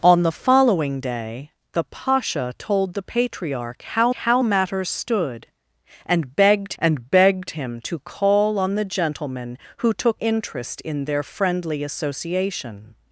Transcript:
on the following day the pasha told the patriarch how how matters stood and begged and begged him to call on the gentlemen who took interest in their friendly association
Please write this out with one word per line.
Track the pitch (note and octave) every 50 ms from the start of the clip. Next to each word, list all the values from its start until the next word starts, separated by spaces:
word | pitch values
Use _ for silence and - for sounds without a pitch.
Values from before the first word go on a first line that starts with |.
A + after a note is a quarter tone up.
| -
on | F3+ F3 F3 F3
the | E3
following | - - - B3+ C4 C4+ C4+ B3+ G3 E3 D3+ C#3 C#3 C3+
day | B2 B2+ A#2+ A#2 A2+ A2 A2+ B2 C#3+ - _ _ _ _ _
the | F3 D3+
pasha | _ - - - C4 C4+ C4+ - - - D#3 B2+ B2 B2
told | _ - - G3+ G3 G3 F3+ F3
the | G3+ -
patriarch | - - A#3+ B3 A#3+ - - - D3+ C#3 B2 A#2+ A#2 A#2+ _ -
how | - - A3+ A#3 B3 B3
how | - - A#3 A#3+ B3+
matters | B3 A3 G3+ F#3+ F#3+ F#3+ G3+ F#3+ F#3
stood | - - - - - A#3+ G#3 E3+ C3+ A#2+ A#2 - _ _ _ _ _ _ _ _ _ - - -
and | - F3 E3+ D3+ B2+ C3
begged | - G3 G3+ G#3 G3+ G3 - - -
and | - E3 D#3 C3 A#2+ -
begged | - F#3 F#3 G3 F#3+ F#3 F#3 -
him | - D#3 C3+ A#2+ A#2+ A#2
to | - - F3 D3
call | _ - - - G3+ G3 G3+ G3+ G#3 G#3+ G#3+ G3+
on | F#3+ F#3+ G3
the | G#3 G#3+
gentlemen | F#3+ - G3 E3+ D3+ D3+ - D#3 C3+ B2+ B2+ B2 A#2+ B2 - - - - -
who | - A3+ G#3+
took | - - A#3+ A3
interest | _ - A3+ A3 A3+ - - - C3 A#2+ - - -
in | - D#3+ D3+ C#3+ C#3
their | C#3+ D3 C#3+
friendly | D3 - - - G3+ F#3 F3+ F3+ E3+ E3 D3+ C#3+ C#3+
association | C#3+ - - D#3+ C#3+ C#3+ - - E3+ F3 F#3 F#3+ G3+ - - - A#2+ G#2 G2+ G#2+ G#2 G#2+ _ _ _